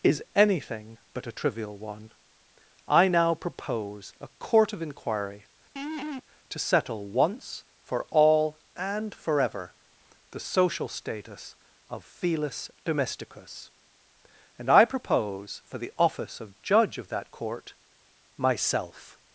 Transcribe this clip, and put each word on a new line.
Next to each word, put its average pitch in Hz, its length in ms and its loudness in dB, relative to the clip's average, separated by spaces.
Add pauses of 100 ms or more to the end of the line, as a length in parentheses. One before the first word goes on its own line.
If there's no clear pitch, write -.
is 139 200 4 (120)
anything 120 600 0 (160)
but 123 140 -6
a 120 40 -8
trivial 107 460 -4
one, 107 340 -10 (760)
I 175 200 6
now 170 280 2
propose 107 840 -6
a - 80 -14 (120)
court 220 340 4
of 170 80 -8
inquiry, 107 640 -4 (1040)
to - 80 -8
settle 110 500 -2
once 139 540 0 (220)
for 123 260 -4
all 156 480 6 (160)
and 202 400 -4
forever, 123 580 -2 (600)
the - 80 -8
social 175 480 0
status - 680 -10 (340)
of 110 160 -10
felis 151 640 -4 (160)
domesticus. - 840 -4 (880)
And 120 100 -4
I 175 160 10
propose 104 800 -2
for 127 140 -10
the 117 180 -6
office 160 440 0
of 101 200 -14
judge 196 380 2
of 101 100 -12
that 104 220 -6
court, - 440 -8 (640)
myself! - 840 -2 (140)